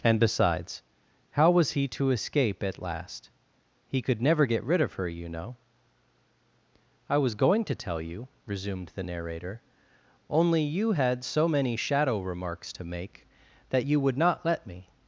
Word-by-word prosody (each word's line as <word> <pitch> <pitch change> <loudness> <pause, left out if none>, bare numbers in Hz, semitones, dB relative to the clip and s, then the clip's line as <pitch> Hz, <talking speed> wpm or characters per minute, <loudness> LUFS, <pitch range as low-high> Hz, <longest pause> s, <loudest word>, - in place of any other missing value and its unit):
"And 115 -1 +5
besides, 115 -1 +2 0.5
how 155 +4 +6
was 175 -4 +4
he 140 -1 0
to 135 +1 0
escape 115 - 0
at 95 -1 -4
last? 90 0 -8 0.6
He 130 - -1
could 120 -3 -1
never 150 +3 +5
get 115 -3 0
rid 165 +6 +2
of 135 - 0
her, 95 - -3
you 85 0 -8
know." 85 +10 -9 1.5
"I 145 - +3
was 130 -6 +1
going 205 - +4
to - - -2
tell 85 -5 -5
you," 85 +10 -9 0.2
resumed 95 -4 -6
the 95 - -5
narrator, 90 +4 -7 0.7
"only 165 0 +4
you 195 +10 0
had 125 - +1
so 155 +5 +2
many 135 -7 +1
shadow 140 -3 +1
remarks 90 -2 -6
to 90 - -11
make, 85 +2 -9 0.4
that 130 -1 +1
you 150 +1 +3
would 135 -1 +1
not 175 +3 +3
let 165 -6 0
me." 90 -1 -14
120 Hz, 165 wpm, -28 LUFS, 90-145 Hz, 1.5 s, how